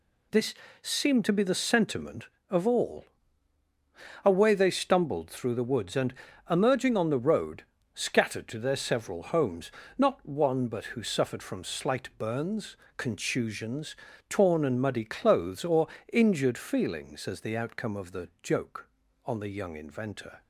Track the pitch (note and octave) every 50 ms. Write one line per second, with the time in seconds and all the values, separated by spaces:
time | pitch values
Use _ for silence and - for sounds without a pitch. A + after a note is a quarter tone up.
0 | _ _ _ _ _ _ - A3 A3 - - - - - - _ - - - -
1 | - D4 C#4 A#3+ F#3 - G#3 G3+ G3+ F3+ F3+ - - - - A#3 G3+ - - E2+
2 | D2+ D2+ - A2+ - - _ _ _ _ G3 F3 F3+ A#3 B3 A3+ C#3+ - D#2 -
3 | - _ _ _ _ _ _ _ _ _ _ _ _ _ _ _ _ _ _ -
4 | - - - - - G3+ F#3+ F3+ G#3+ A3 G#3 F#3 G3 F#3 - - - _ F#3+ F3+
5 | F3+ C#3 G#2 E2+ - - - - - B2 A#2+ A#2+ B2 A#2 C#3 B2 G2 F2+ - C3+
6 | C3 B2 - - - - - - _ - F3 E3+ G#3 B3 C#4 B3 - C4 A#3 G3+
7 | E3+ D#3+ D3 B2 A2+ D3 D#3+ G#2 E2 D#2 - - - _ _ _ _ _ _ -
8 | - - - A3 - - - F#2 - - - A2 A2+ C3+ C#3 C3 - - C#3+ A#2
9 | - - F#2 E2+ E2 - - E3+ D3 G2+ E2+ E2+ - - - - - - - -
10 | C4+ C#4 C4 - _ D3+ C#3 C#3+ D#3 C3+ C3 C3 B2+ A2+ A2+ G2+ - - - A#2
11 | G2+ - - - A2 - - G2 - - A2 F#2 F2 - - - - C#3+ C3 B2
12 | - - _ _ A2 A2 A#2 C3+ D#3 F#3 A3 G#3+ - - - _ - - _ -
13 | - C3 G#2 - - - - C3 A#2 A2+ G#2 - A#2 A2 B2 D3 D#3 - - -
14 | - - - - _ _ - - G3+ F3+ E3+ D#3+ D3 C3+ B2 B2 C3 C#3 B2 A#2+
15 | A2 - - - - A3+ F#3+ G#2 E2+ F2+ F#2+ - - E3+ E3+ D#3+ D#3 - - -
16 | _ - - A#3 A3+ A3 F#3+ C#3 C3+ B2+ A#2+ - - - - C4+ G3 A#2 E2+ D2+
17 | C#2+ C#2+ D2 - - - F#2+ - - A2 A2 A2+ A#2 A2+ - - - A#2 G#2 G2+
18 | F#2+ F2 F#2 F#2+ E2+ - _ _ - - D#3+ A#2 D2 - _ - - _ _ _
19 | _ _ _ _ _ - B2 G#2 G#2 G#2 G2 G2+ G2 F2 D#2+ D2+ D#2 D2+ - -
20 | A2 G#2+ F#2+ - - - - - _